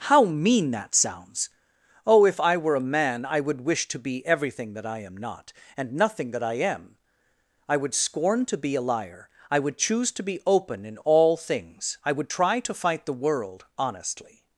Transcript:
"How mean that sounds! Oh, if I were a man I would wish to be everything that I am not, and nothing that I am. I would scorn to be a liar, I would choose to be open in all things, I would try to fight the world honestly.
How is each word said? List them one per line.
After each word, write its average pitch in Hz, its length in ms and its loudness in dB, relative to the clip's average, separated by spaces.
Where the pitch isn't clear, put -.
"How 285 180 8
mean 170 480 2
that 104 240 -6
sounds! - 540 -2
Oh, 220 180 10
if 190 140 2
I 170 180 2
were 156 160 0
a 131 160 -2
man 135 340 0
I 147 160 -2
would 139 220 -4
wish 151 280 -2
to 147 100 -8
be 127 260 -8
everything 139 480 -2
that 107 120 -12
I 110 180 -8
am 92 120 -16
not, 104 380 -12
and 127 160 -8
nothing 160 380 -2
that 120 100 -4
I 117 120 -2
am. 123 420 -4
I 147 80 2
would 139 160 -4
scorn 208 540 0
to 196 100 -4
be 139 160 -4
a 135 80 -2
liar, 117 480 -6
I 147 80 2
would 143 180 -2
choose 240 360 0
to 220 100 -10
be 196 200 -6
open 180 420 0
in 110 120 -14
all 160 400 4
things, 95 680 -8
I 147 100 -2
would 147 180 -4
try 196 320 0
to 214 140 -8
fight 165 320 -2
the 131 120 -6
world 123 460 -4
honestly. - 680 -8